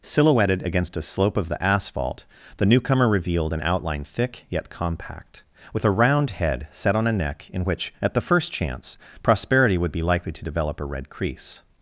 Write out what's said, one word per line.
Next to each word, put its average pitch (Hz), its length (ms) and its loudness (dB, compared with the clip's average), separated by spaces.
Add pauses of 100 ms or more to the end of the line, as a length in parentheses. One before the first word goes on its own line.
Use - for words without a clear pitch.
Silhouetted 113 600 2
against 90 340 -2
a 82 60 -2
slope 98 340 0
of 85 140 -2
the - 120 -4
asphalt, 95 600 -2 (320)
the 101 100 2
newcomer 127 420 4
revealed 87 440 0
an 80 100 -4
outline 78 420 -2
thick - 440 -6
yet 82 220 -4
compact, - 760 -8 (300)
with 110 100 -2
a 113 60 4
round 127 420 2
head 73 400 -2
set 101 240 0
on 113 100 2
a 113 60 2
neck 78 400 -4
in 90 140 -2
which, - 360 -2
at 101 120 0
the 90 80 2
first - 300 0
chance, - 460 -6 (260)
prosperity 113 520 4
would 85 140 0
be 82 120 -4
likely 85 280 0
to - 140 -12
develop 76 360 -4
a 76 40 -4
red 69 260 -8
crease. - 520 -6 (200)